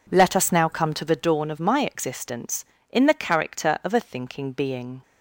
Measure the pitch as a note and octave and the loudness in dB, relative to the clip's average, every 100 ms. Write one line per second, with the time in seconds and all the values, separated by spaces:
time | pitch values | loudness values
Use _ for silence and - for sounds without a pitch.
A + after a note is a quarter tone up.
0 | _ F3+ F3+ F#3+ - F3 D#3+ - D#3+ D3+ | _ 4 4 4 2 2 2 0 -2 -2
1 | D3+ D#3 E3+ D#3 D3+ D#3 F3 C4+ B3 - | -2 0 2 0 -2 -2 0 0 -2 -4
2 | C3 - - A#2+ - - - _ _ - | -10 -8 -10 -10 -8 -10 -10 _ _ 4
3 | C#4+ D4+ - D#3+ - - D#3+ D3+ F3+ A#3 | 4 4 2 0 0 -2 0 0 0 0
4 | - B2+ B2+ - C3+ B2+ C3+ B2+ B2 C3 | -2 -10 -8 -8 -6 -4 -4 -4 -8 -14
5 | _ _ | _ _